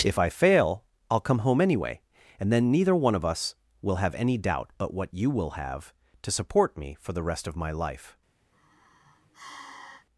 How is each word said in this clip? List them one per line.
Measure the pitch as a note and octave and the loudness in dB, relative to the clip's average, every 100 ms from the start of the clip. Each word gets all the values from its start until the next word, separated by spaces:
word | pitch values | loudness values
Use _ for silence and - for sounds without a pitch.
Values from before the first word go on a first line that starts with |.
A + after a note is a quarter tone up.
If | G2 G2 | 0 2
I | F2 | 0
fail | - F3+ F#3 E2+ G2 _ _ _ | 4 4 6 4 -2 _ _ _
I'll | A2+ | -2
come | - B2+ | 2 2
home | B2 B2+ | 4 4
anyway, | F#3+ B2 B1 A#1 _ _ - - | 4 2 -2 -8 _ _ -20 -4
and | F#2+ | 2
then | A#2 A#2+ | 4 4
neither | D3 F#3+ | 4 4
one | F3+ C3 | 4 2
of | G2+ | 2
us | E2 E2 - - _ _ | 0 -2 -6 -10 _ _
will | G2 F#2 | -2 0
have | F#2 | 0
any | - A#2+ B2 | 0 -2 0
doubt | F#2+ D2 A#1+ _ | -2 -2 -6 _
but | - | -6
what | F#2 F#2 | -6 -8
you | F2+ B2 | -2 -2
will | B2+ D#2 | -2 -4
have | D#2+ C2+ C2+ - _ _ _ | -6 -8 -8 -12 _ _ _
to | - | -8
support | - G2 G3+ G3 - | -6 0 0 0 -2
me | C#2+ C#2+ | -12 -12
for | - | -8
the | F2 | -4
rest | E2 E2+ - | -4 -4 -8
of | D#2+ | -6
my | D#2+ | -6
life. | D#2 D#2 C2 - _ _ _ _ _ _ _ _ _ _ _ _ _ - - - - - - _ | -4 -6 -8 -18 _ _ _ _ _ _ _ _ _ _ _ _ _ -20 -18 -18 -18 -20 -20 _